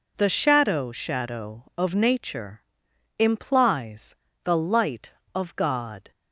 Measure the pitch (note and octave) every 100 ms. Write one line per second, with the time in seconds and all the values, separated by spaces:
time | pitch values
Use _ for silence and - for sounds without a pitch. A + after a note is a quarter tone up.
0 | _ - G3+ - D4 D4 C#4 D#3+ B2+ A#2
1 | - C3 A#2+ A#2+ G#2 A2 - - F3+ F#3+
2 | A3+ B3+ - B2+ G2+ G#2+ _ _ _ _
3 | _ - A3 A3+ - C4+ A#3+ D3 A2+ G#2+
4 | - - _ _ - E3+ E3 A3+ F#3+ A#2
5 | - _ _ F#3+ F3+ - D#3+ B2+ A#2 G2+
6 | - _ _